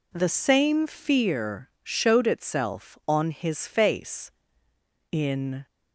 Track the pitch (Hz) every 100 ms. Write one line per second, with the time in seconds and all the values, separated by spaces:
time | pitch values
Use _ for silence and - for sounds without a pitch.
0 | _ 170 180 - - 269 294 302 311 -
1 | - 277 220 135 107 101 131 _ - -
2 | 233 233 233 160 - 143 117 98 - -
3 | - 151 160 151 170 156 - - 214 117
4 | - - - _ _ _ _ _ _ _
5 | _ 160 143 135 135 135 143 _ _